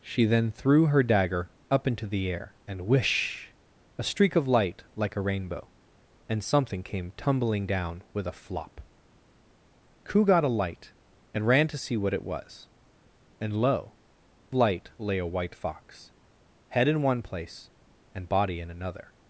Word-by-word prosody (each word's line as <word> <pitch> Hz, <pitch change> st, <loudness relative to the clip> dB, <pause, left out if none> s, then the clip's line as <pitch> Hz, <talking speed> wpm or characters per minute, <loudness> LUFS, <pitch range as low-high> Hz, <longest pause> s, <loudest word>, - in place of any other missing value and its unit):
She 120 Hz, -, +2 dB
then 115 Hz, 0 st, +3 dB
threw 140 Hz, +7 st, +5 dB
her 145 Hz, -2 st, +6 dB
dagger 95 Hz, -6 st, +2 dB, 0.2 s
up 135 Hz, 0 st, +2 dB
into 115 Hz, -5 st, -2 dB
the 100 Hz, -2 st, -2 dB
air, 85 Hz, -1 st, -7 dB
and 95 Hz, -2 st, -9 dB
whish! 125 Hz, -5 st, +2 dB, 0.5 s
a -, -, -2 dB
streak 200 Hz, -4 st, +3 dB
of 160 Hz, -6 st, +3 dB
light 110 Hz, -8 st, +2 dB
like 105 Hz, -2 st, -3 dB
a 100 Hz, -1 st, -2 dB
rainbow, 95 Hz, -3 st, -4 dB, 0.6 s
and 110 Hz, -1 st, -1 dB
something 120 Hz, -6 st, +1 dB
came 90 Hz, -3 st, -7 dB
tumbling 115 Hz, -5 st, 0 dB
down 90 Hz, -1 st, -3 dB
with 105 Hz, -2 st, -4 dB
a 90 Hz, -, -7 dB
flop. -, -, -10 dB, 1.3 s
Ku 210 Hz, +1 st, +4 dB
got 180 Hz, -6 st, +6 dB
a 125 Hz, -4 st, +1 dB
light, 95 Hz, -5 st, -4 dB, 0.4 s
and 105 Hz, 0 st, -2 dB
ran 130 Hz, +6 st, +6 dB
to 150 Hz, -, -7 dB
see 125 Hz, -4 st, -3 dB
what 100 Hz, -1 st, -1 dB
it -, -, -2 dB
was; -, -, -9 dB, 0.7 s
and 105 Hz, -1 st, -3 dB
lo! 130 Hz, +5 st, +1 dB, 0.6 s
light 110 Hz, -9 st, +2 dB
lay 100 Hz, -3 st, -2 dB
a 90 Hz, -2 st, -3 dB
white 90 Hz, -2 st, -4 dB
fox, -, -, -10 dB, 0.6 s
head 120 Hz, +2 st, +3 dB
in 155 Hz, 0 st, +3 dB
one 130 Hz, -4 st, +2 dB
place 85 Hz, -2 st, -11 dB, 0.4 s
and 90 Hz, -2 st, -10 dB
body 95 Hz, -3 st, +1 dB
in 85 Hz, 0 st, -11 dB
another. 90 Hz, +1 st, -10 dB
105 Hz, 160 wpm, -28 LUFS, 95-130 Hz, 1.3 s, her